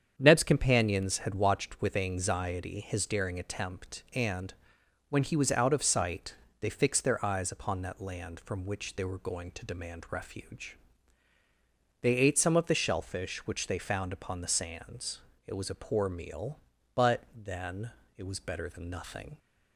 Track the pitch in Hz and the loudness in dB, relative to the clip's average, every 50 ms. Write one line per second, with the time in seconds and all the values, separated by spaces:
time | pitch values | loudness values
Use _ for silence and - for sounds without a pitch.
0 | _ _ _ - 131 143 160 156 - - 156 139 - 131 127 120 113 107 98 95 | _ _ _ 8 10 10 10 10 8 4 4 4 6 6 6 6 6 4 4 2
1 | 98 95 - - - 110 98 95 101 98 98 - - - - - - 101 - 101 | 2 0 -2 -2 -4 -4 0 2 4 4 4 2 -2 -10 -6 -4 -4 0 0 0
2 | 95 92 92 90 90 98 92 90 90 90 90 90 87 90 90 101 - - - 107 | -2 -2 -2 -2 0 0 0 0 -2 -4 -4 -4 -6 -6 -8 -8 -6 -4 -2 -2
3 | - - 110 101 95 92 90 90 87 - - - 101 92 90 - - - - - | -2 0 -2 -2 -2 -2 -4 -6 -8 -8 -6 -6 -6 -6 -6 -12 -14 -14 -14 -16
4 | - - - 131 120 107 92 92 95 95 - - _ _ _ _ _ _ _ _ | -16 -6 -4 -2 0 0 -2 -4 -6 -8 -12 -16 _ _ _ _ _ _ _ _
5 | _ _ 143 143 135 - 175 151 139 127 143 120 120 135 151 131 - - - 107 | _ _ 2 2 2 2 2 2 4 4 4 4 4 4 4 4 2 2 2 2
6 | 90 87 85 - - - - - - - _ _ - 104 - - 143 139 - - | 0 0 -2 -6 -10 -14 -16 -16 -20 -20 _ _ -6 -6 0 2 0 2 2 2
7 | - 135 117 - - 101 98 95 92 - - - - - 98 92 90 92 - - | 2 2 0 2 0 0 0 0 -2 -4 -6 -6 -4 -4 -2 -2 -4 -6 -8 -8
8 | 95 95 90 87 87 85 85 - - - 107 95 90 98 104 - - - - - | -8 -8 -6 -8 -8 -10 -12 -14 -8 -6 -6 -6 -4 -6 -6 -6 -6 -8 -4 -4
9 | 92 92 95 92 - 92 90 87 85 87 - - - - 90 87 90 85 85 85 | -4 -4 -4 -6 -6 -6 -6 -6 -8 -10 -12 -12 -10 -8 -8 -8 -8 -10 -10 -12
10 | - - 90 90 - - - - - - - - - - - - _ _ _ _ | -10 -8 -8 -8 -8 -8 -14 -16 -14 -14 -14 -12 -12 -14 -14 -18 _ _ _ _
11 | _ _ _ _ _ _ _ _ _ _ _ _ _ _ _ _ _ _ _ _ | _ _ _ _ _ _ _ _ _ _ _ _ _ _ _ _ _ _ _ _
12 | - 123 123 123 135 143 147 - - 175 160 170 165 - 160 - - - 92 82 | 2 2 4 6 6 6 6 4 4 6 4 4 4 4 0 0 2 0 0 -2
13 | - - - 90 92 - - - - - 107 - - - 101 90 - - 104 95 | -2 -4 -6 -6 -6 -6 -8 -8 -6 -6 -6 -6 -4 -4 -4 -4 -2 -2 -2 -2
14 | 95 90 95 - - - 92 87 87 - - - 87 82 82 82 - - - - | -2 -4 -6 -8 -8 -10 -8 -6 -2 -2 -2 -2 -2 -4 -10 -12 -14 -14 -14 -10
15 | - - - - - - _ _ _ - 101 98 92 - 98 - - - - 107 | -10 -10 -10 -10 -16 -20 _ _ _ -8 -6 -6 -4 -6 -8 -10 -6 -2 0 0
16 | 101 95 92 87 87 82 80 78 98 131 151 - _ _ _ _ _ _ _ 131 | 2 0 -2 -6 -8 -10 -8 -8 -8 -8 -8 -10 _ _ _ _ _ _ _ 4
17 | 123 120 120 - - - - 113 101 95 90 87 92 90 90 98 110 117 - - | 4 4 4 0 -4 -14 -20 -14 -10 -8 -6 -6 -6 -6 -6 -6 -8 -8 -10 -16
18 | _ _ _ - 95 92 98 - _ - 90 85 85 87 - 87 85 85 90 87 | _ _ _ -10 -8 -8 -8 -8 _ -8 -6 -6 -6 -8 -8 -10 -10 -8 -8 -8
19 | - - - - - - 151 - _ _ _ _ _ _ _ | -10 -10 -12 -12 -12 -12 -16 -18 _ _ _ _ _ _ _